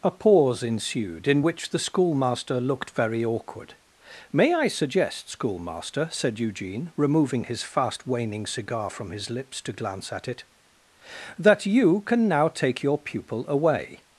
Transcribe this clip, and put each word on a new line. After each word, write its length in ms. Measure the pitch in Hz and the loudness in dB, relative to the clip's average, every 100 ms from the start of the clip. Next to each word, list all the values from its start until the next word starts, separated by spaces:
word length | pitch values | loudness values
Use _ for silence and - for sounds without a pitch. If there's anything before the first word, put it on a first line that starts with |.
A 60 | 190 | -2
pause 540 | - 220 190 135 113 | 2 6 8 6 0
ensued, 640 | 120 113 - - 98 82 139 | -2 -4 -2 -4 -4 -2 2
in 160 | 143 | 4
which 280 | 156 165 - | 2 -2 -6
the 80 | 170 | -4
schoolmaster 800 | - - 180 143 127 120 - 127 | -2 2 2 2 0 -2 -2 -2
looked 340 | 127 135 - | 0 -2 -4
very 300 | - 113 113 | -2 0 0
awkward. 520 | 117 113 - - 78 - _ _ - - - | -2 -2 -6 -14 -16 -20 _ _ -20 -20 -2
'May 220 | 143 262 | 4 4
I 140 | 349 254 | 4 0
suggest, 600 | - 147 190 135 - - | 0 0 2 0 -4 -14
Schoolmaster,' 800 | - 123 90 85 82 - 135 160 | -6 -4 -4 -8 -10 -8 -4 -4
said 300 | - 131 110 | -2 -4 -2
Eugene, 520 | 113 101 95 104 170 - | -4 -4 -8 -8 -8 0
removing 480 | 143 156 139 127 | 2 4 2 0
his 180 | 107 117 | -4 -8
fast 440 | - - 123 - 127 | -4 -2 -2 -4 -4
waning 400 | 123 113 104 101 | -4 -2 -6 -6
cigar 420 | - 104 117 101 | -8 -6 -6 -6
from 220 | - 104 | -8 -10
his 200 | 104 101 | -10 -8
lips 300 | 120 135 - | -8 -10 -10
to 140 | - | -10
glance 360 | 107 107 95 - | -6 -8 -8 -10
at 160 | 95 - | -8 -8
it, 200 | 123 - _ _ _ _ _ - - - - | -12 -14 _ _ _ _ _ -20 -16 -16 4
'that 280 | 190 208 190 | 6 6 4
you 340 | 226 196 196 | 6 6 4
can 280 | 202 240 220 | 2 2 4
now 200 | 147 151 | 4 2
take 340 | - 135 127 | 2 0 2
your 160 | 139 143 | 0 0
pupil 480 | - 110 - 113 - | -2 -8 -6 -8 -2
away. 540 | 143 160 117 65 - _ | 2 2 2 -4 -16 _